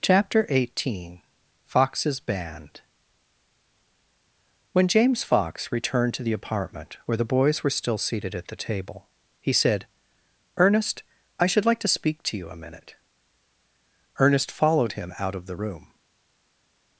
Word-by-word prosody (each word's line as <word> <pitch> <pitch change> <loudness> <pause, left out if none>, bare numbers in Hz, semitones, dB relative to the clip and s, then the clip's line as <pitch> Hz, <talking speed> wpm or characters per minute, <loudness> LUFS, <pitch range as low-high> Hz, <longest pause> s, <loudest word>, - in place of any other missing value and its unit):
CHAPTER 200 +3 +4
eighteen 120 -9 -2 0.4
FOX'S 135 +2 +1
BAND 80 - -7 1.9
When 185 0 +5
James 230 +6 +4
Fox 80 - 0
returned 120 0 0
to 130 - -6
the 115 -1 -1
apartment 105 -4 -6
where 115 - -1
the 120 - 0
boys 135 +6 +2
were 140 - +2
still 115 -4 -1
seated 100 -4 -3
at 90 0 -7
the - - -10
table 100 -4 -7 0.3
he - - -1
said: - - +3 0.7
"Ernest, 210 +4 +3 0.4
I 175 - +6
should 205 +3 +2
like 230 0 +3
to 205 - -1
speak 155 -1 +1
to 105 - -2
you 90 -4 -9
a 80 - -12
minute." 80 -1 -16 1.3
Ernest 135 0 +4
followed 155 -8 +2
him 90 0 -9
out 95 0 -3
of 90 0 -9
the 90 -2 -8
room. 100 -4 -8
120 Hz, 140 wpm, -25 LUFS, 95-155 Hz, 1.9 s, I